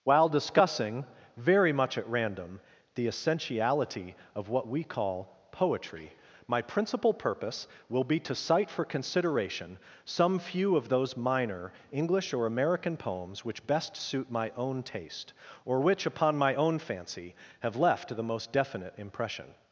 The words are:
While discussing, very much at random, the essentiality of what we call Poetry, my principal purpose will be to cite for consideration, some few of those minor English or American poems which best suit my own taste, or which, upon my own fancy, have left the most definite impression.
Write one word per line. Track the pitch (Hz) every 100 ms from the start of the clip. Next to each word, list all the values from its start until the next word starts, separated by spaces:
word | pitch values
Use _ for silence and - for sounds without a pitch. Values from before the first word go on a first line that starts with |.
While | - 143 160
discussing, | 147 - - 185 - 107 117 139 - - -
very | 123 196 180
much | 139 131
at | - 110
random, | 117 110 95 87 95 - - _
the | - 120
essentiality | - - 160 - 113 117 147 127 110 90 - -
of | 104 101
what | 127
we | 113 139
call | 156 - 101 92 98 - _
Poetry, | - 185 107 - 80 78 - - - -
my | 120
principal | - 202 214 226 233
purpose | 190 117 101 104 - - - _
will | 123
be | 127 156
to | 151
cite | 127 - 170 214
for | -
consideration, | 165 143 131 180 170 135 95 - 85 95 - -
some | - - 175 190
few | - 180 196 165
of | 113
those | 131 131 123
minor | 123 131 120 90 92 - -
English | 139 165 190 185
or | 127
American | 113 117 147 175 175
poems | 160 117 92 90 98
which | 117 - -
best | 156 - -
suit | - 135 127
my | 117 110
own | 120 131 131
taste, | 123 101 80 - - - - -
or | - 131
which, | 156 196
upon | 151 - 156 147
my | 135
own | 135 160 160
fancy, | - 95 85 - 87 - - -
have | 117 107
left | 170 107 - 110
the |
most | 113 113 -
definite | 139 135 101 90 -
impression. | 101 - 110 - 67 - _